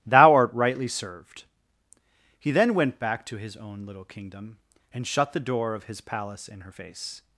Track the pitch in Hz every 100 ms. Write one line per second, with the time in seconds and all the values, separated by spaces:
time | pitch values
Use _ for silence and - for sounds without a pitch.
0 | 110 131 156 143 120 117 123 131 127 -
1 | 101 87 - - _ _ _ _ _ _
2 | _ _ _ _ 147 143 240 190 139 -
3 | 113 113 - 110 107 98 107 101 101 98
4 | 95 110 98 98 107 110 _ _ _ 123
5 | 120 - 143 170 127 123 113 110 - 107
6 | - 113 101 101 - 101 92 - 90 90
7 | - - _